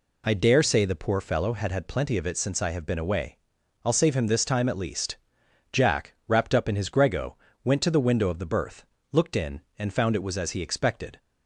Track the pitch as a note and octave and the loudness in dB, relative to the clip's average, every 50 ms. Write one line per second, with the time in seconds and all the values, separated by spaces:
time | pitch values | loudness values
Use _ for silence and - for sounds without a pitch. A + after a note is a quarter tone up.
0 | _ _ _ _ - A2 A2 F#2 G2+ A#2 B2 D3+ D#3 - - A#2 G2+ F#2 F#2 - | _ _ _ _ -2 -2 0 2 4 6 6 6 4 4 2 2 2 2 -2 -4
1 | - - G2+ F#2+ - - F2 D#2 F2 A2 A#2+ G#2 A2 F#2 F#2 F#2+ - - - B2 | -2 -2 -2 -2 -2 -2 -2 0 0 -2 -2 -4 -4 -4 -4 -4 -6 -4 -4 -4
2 | C#3+ D3+ B2 F#2 D#2 F2 E2 - - G#2 F#2 - G2 E2+ E2 F2+ D#2 - F2+ E2 | -2 0 -2 -2 -2 -2 -4 -4 -4 -4 -4 -2 -2 -2 -4 -4 -4 -4 -4 -4
3 | E2 F2 G#2 E2+ C2 - _ _ _ _ _ _ _ _ _ _ _ A#2 A#2 - | -2 -2 -2 -2 -2 -6 _ _ _ _ _ _ _ _ _ _ _ -2 2 4
4 | E3 D#3+ B2+ C3 A#2 G#2 A2 A2+ - - C#3 B2 B2 B2+ F#2+ F#2 F#2 D#2+ - - | 2 2 4 2 0 2 0 0 0 0 0 0 0 0 -2 -4 -6 -6 -6 -8
5 | - - - _ _ _ _ _ _ _ _ _ _ _ - B2+ C3 A2 D#2 D2 | -8 -8 -10 _ _ _ _ _ _ _ _ _ _ _ 0 2 2 2 2 0
6 | - - _ _ _ - A2 A2 - - - A#2+ - - G#2 G2+ F#2+ - - C3+ | -4 -10 _ _ _ 2 2 2 2 2 0 0 0 0 -2 -2 -4 -2 2 2
7 | C#3 C3+ G2+ D2 B1+ B1 - _ _ _ _ _ _ B2 C#3 C#3+ - F3 D#3 D3+ | 2 4 2 -4 -6 -8 -12 _ _ _ _ _ _ 0 0 2 2 2 2 2
8 | B2 B2 B2 A2+ G#2 F2+ E2+ E2+ F#2+ D#2+ A2+ F#2+ D2 - - - _ _ _ _ | 4 4 2 4 2 0 0 -4 -4 -2 -2 -2 -2 -4 -10 -20 _ _ _ _
9 | _ _ - D3+ E3 - - A2 E2 D2 C#2+ D2 _ _ _ - G#2 G2+ - - | _ _ 0 0 0 2 -2 -4 -4 -4 -8 -12 _ _ _ -6 -6 -4 0 0
10 | A#2 A2+ A2 G2 F#2+ G2 F2+ F#2+ F2 E2 - F#2+ E2 - - - - A#2+ - _ | 0 2 0 0 -2 -4 -4 -4 -4 -4 -4 -6 -6 -6 -6 -2 -2 -2 -2 _
11 | D#2 C#2+ - _ _ _ _ _ _ | -12 -14 -14 _ _ _ _ _ _